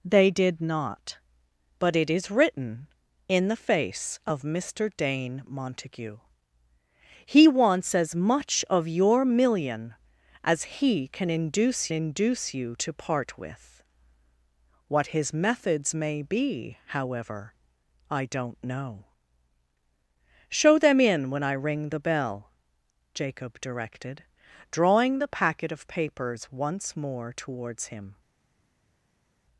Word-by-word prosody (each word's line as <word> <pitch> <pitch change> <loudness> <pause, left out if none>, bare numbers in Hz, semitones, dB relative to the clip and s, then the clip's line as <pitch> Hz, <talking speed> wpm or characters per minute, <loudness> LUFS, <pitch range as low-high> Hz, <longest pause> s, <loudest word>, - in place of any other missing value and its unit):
"They 195 +1 +6
did 185 -2 +1
not, 160 -3 -5 0.6
but 175 -1 +1
it 160 -1 +2
is 175 +3 -1
written 140 - +1 0.4
in 185 +1 +2
the 220 - 0
face - - -2
of 150 -4 -4
Mister 180 +7 -3
Dane 135 -6 -4
Montague. 130 -4 -11 1.1
He 300 +4 +10
wants 225 - +4
as 170 -3 +1
much 240 +12 +2
of 175 -4 +1
your 200 +10 +4
million 180 - +1 0.5
as 165 - -1
he 225 - +2
can 180 +5 -5
induce 165 - 0
induce 160 - -1
you 120 -2 -7
to 165 +6 -4
part - - -4
with. - - -16 1.1
What 145 0 +1
his 155 -4 -2
methods 160 -5 0
may 150 -1 -3
be, 215 - -3
however, 115 -6 -7 0.6
I 135 -1 -2
don't 125 -3 -7
know." 125 -5 -8 1.4
"Show 305 0 +7
them 295 -4 +6
in 165 - +3
when 145 +1 -3
I 140 -1 0
ring 150 +2 -3
the 155 0 -4
bell," 135 - -3 0.6
Jacob 130 -3 -7
directed, 125 +3 -10 0.4
drawing 215 +11 +4
the 285 0 -3
packet 165 0 0
of 150 -4 -10
papers 130 - -6
once 145 +9 -5
more 130 -6 -8
towards 120 -4 -9
him. 100 -3 -15
155 Hz, 120 wpm, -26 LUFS, 130-190 Hz, 1.4 s, He